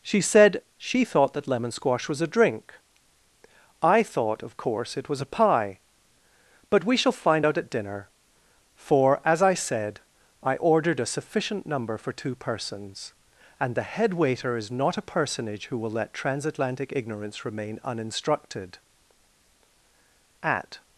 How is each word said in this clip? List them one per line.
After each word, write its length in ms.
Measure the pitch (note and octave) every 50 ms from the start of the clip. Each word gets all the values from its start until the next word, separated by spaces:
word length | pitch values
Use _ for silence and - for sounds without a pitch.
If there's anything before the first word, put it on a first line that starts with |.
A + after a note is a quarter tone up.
| _
She 180 | - - G3+
said 400 | E3 - - G#3+ G#3 G3+ F3 - _ _ _
she 280 | _ - - - B3+ B3
thought 280 | - - D#3 C#3 C3+ -
that 140 | D3 -
lemon 240 | C3+ B2+ A#2 A#2 A#2+
squash 380 | - - - C#3 B2 A#2 - -
was 120 | D3+ C3+
a 60 | E3
drink; 460 | D3+ - A#3 A3+ E3+ A2 - _ - - - _ _ _ _ _ _ _ _ _ _ _ _ - _ _ _ _ _ _ _ -
I 180 | E3 F#3+ A#3
thought, 400 | A3 - - C#3+ A#2 G#2+ A2 -
of 160 | - A#2 -
course, 400 | - - C3+ A2 G#2 A#2+ - -
it 120 | C#3+ C3 -
was 120 | D3 C3
a 60 | C3+
pie; 500 | _ - - A3+ G#3 D#3+ A#2+ G#2 G2 F#2+ _ _ _ _ _ _ _ _ _ _ _ _ _ _ _ _ _ _ _
but 120 | - G3 -
we 140 | G#3+ B3+
shall 140 | A#3 - C4
find 340 | B3 - - F3 D#3 D#3 D3+
out 140 | D3+ D3
at 120 | E3 F3 -
dinner, 400 | - A#2 G2+ G2+ G2+ G2+ G2 _ _ _ _ _ _ _ _ _ _ _ _ _ _
for, 440 | _ - - D3+ C#3 C3 C3+ C#3+ - -
as 180 | D#3+ E3 D#3+ F#3+
I 120 | F#3+ F3+
said, 440 | - - - C3+ A2+ G#2+ G#2+ G#2 - _ _ _ _ _ _ _ _
I 140 | - C3 C3+
ordered 440 | - - E3+ D#3 D#3+ D3 E3+ D#3+ C3
a 140 | A#2 - -
sufficient 520 | D3 - - - G#3+ - - G#3+ F#3+ -
number 300 | - D3+ C3+ A#2 A2 A2
for 160 | G#2+ - C3+ A#2+
two 240 | - - C#3 B2
persons, 760 | _ - C3+ A#2 G2 - - A2 G2 G2+ G2 G2 - - - _ _ _ _ _ _ - - _ _
and 160 | C#3 B2 A2+
the 80 | A#2+ G#2+
head 300 | - - F#3 A3+ A3+ F#3
waiter 420 | E3+ D#3+ C3 B2+ - - B2+ A#2+
is 160 | A#2 G#2 G2+
not 260 | B2 B2 C#3 E3 -
a 120 | A3 - -
personage 580 | - F3+ D3 B2 - - A#2+ A2 G#2 G2 -
who 100 | - C#3
will 140 | A#2 A2 A2+
let 220 | G#2+ A2+ G#2+ - -
Transatlantic 800 | - - C#3+ C3+ D3 C#3 D#3 D3+ - C#3 B2+ B2+ C3 C#3 - -
ignorance 520 | C#3 A2 A2+ A2 G#2 G#2 G#2 G#2 - -
remain 360 | B2+ G#2+ A2 G#2+ G#2+ G#2+ A2 -
uninstructed. 960 | C3 A#2+ A2+ A2 A2 - - - D#3 D3+ - - _ - A2+ F#2+ F2+ - - _ _ _ _ _ _ _ _ _ _ _ _ _ _ _ _ _ _ _ _ _ _ _ _ _ _ _ _ _ _ _ _ -
At 360 | D#3+ C3 G2 - _ - - _ _ _